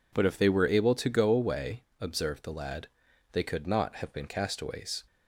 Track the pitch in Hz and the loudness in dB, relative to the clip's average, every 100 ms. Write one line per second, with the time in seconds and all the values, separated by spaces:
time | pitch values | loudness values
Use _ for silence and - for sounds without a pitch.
0 | _ - 95 - 101 95 87 104 113 123 | _ 2 2 4 4 6 4 4 4 2
1 | 131 113 107 120 117 71 65 117 _ _ | 0 2 4 4 2 -2 -4 -8 _ _
2 | 92 - 78 73 - 76 69 73 - _ | -8 -4 -4 -4 -10 -8 -8 -8 -12 _
3 | _ _ _ 90 87 82 78 110 - - | _ _ _ -4 -2 -4 -2 0 0 -4
4 | - - 69 98 98 - 76 - - - | -8 -8 -6 -4 -4 -4 -8 -8 -8 -10
5 | _ _ | _ _